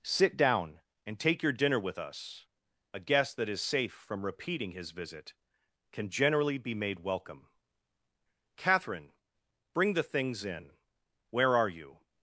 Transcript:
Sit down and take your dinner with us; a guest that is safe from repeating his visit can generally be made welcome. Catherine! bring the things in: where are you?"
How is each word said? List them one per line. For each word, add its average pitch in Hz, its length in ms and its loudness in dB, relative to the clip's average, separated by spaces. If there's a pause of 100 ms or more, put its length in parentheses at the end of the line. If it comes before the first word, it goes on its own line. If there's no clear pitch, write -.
Sit - 320 2
down 98 460 4 (240)
and 110 140 -8
take 160 240 2
your 156 80 4
dinner 139 260 2
with 95 220 -2
us; - 460 -10 (480)
a 101 80 -8
guest 139 340 2
that 110 140 -4
is 101 120 -4
safe 127 300 -2
from 98 340 -8
repeating 104 460 -6
his 85 200 -12
visit 80 420 -12 (580)
can 104 180 -6
generally 147 480 0
be 123 160 -6
made 101 280 -4
welcome. 85 480 -6 (1040)
Catherine! 104 560 0 (640)
bring 190 220 2
the 165 80 2
things 127 420 -2
in: 85 260 -8 (600)
where 123 260 6
are 113 120 4
you?" 80 300 -12 (240)